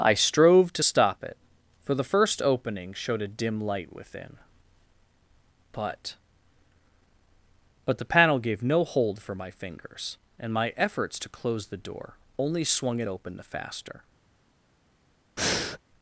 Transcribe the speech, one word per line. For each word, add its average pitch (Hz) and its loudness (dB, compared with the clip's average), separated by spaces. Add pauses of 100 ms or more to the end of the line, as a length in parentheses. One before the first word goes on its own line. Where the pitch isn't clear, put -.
I 110 6
strove 175 6
to 151 -2
stop 107 2
it, - -12 (440)
for 139 -2
the 135 -2
first 202 2
opening 107 -2
showed 110 -4
a 101 -4
dim 110 -2
light 101 -4
within. - -14 (1400)
But - -6 (1700)
But 127 2
the 123 -10
panel 165 4
gave 113 -2
no 151 2
hold 107 0
for 104 -10
my 95 -8
fingers, - -12 (200)
and 113 -6
my 113 0
efforts 123 -2
to - -10
close 113 -4
the 101 -10
door - -12 (200)
only 160 0
swung 123 -2
it 113 -2
open 92 -8
the 95 -18
faster. - -12 (2000)